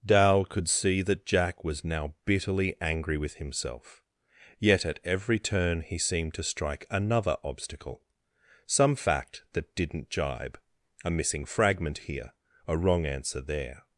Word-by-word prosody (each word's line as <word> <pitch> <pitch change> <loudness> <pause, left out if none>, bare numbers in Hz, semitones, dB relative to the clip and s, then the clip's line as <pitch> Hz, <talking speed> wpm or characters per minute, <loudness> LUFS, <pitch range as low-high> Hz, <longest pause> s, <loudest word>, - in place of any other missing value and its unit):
Dal 100 -1 +7
could 95 -2 -4
see 95 +2 +4
that 100 +1 0
Jack 90 0 +1
was 80 -2 -4
now 80 -3 -4
bitterly 95 -1 +1
angry 80 -2 -1
with 75 0 -5
himself, 70 -4 -7 0.6
yet - - +6
at - - -4
every 95 +5 +1
turn 90 -6 +1
he 85 - -7
seemed 85 -2 0
to - - -6
strike 75 -1 -3
another 105 +3 +1
obstacle 60 - -9 0.7
some 140 0 +6
fact - - -1
that - - -6
didn't - - -4
jibe, 70 -4 -4 0.5
a 85 - -1
missing 80 -3 0
fragment - - +2
here, - - -8 0.3
a 80 - 0
wrong 90 0 +3
answer 70 -3 -3
there. 75 +3 -6
85 Hz, 145 wpm, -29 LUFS, 75-95 Hz, 0.7 s, Dal